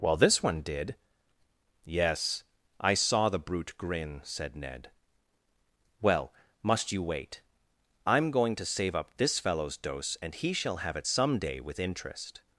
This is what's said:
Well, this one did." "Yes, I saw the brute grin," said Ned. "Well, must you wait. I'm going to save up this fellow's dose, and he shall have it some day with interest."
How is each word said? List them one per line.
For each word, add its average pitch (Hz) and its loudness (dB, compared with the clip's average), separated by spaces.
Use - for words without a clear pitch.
Well, 80 4
this 139 6
one 82 0
did." 76 -4
"Yes, 82 0
I 95 4
saw 107 4
the 95 0
brute 85 -6
grin," 80 -6
said 71 -8
Ned. 67 -12
"Well, 85 4
must 110 2
you 95 0
wait. 80 -6
I'm 147 4
going 120 4
to 95 -6
save 92 -2
up 78 -2
this - 0
fellow's 78 -2
dose, 71 -6
and 80 -8
he 170 -2
shall 123 -2
have 80 -4
it 76 -4
some 131 2
day 69 -4
with 73 -8
interest." - -8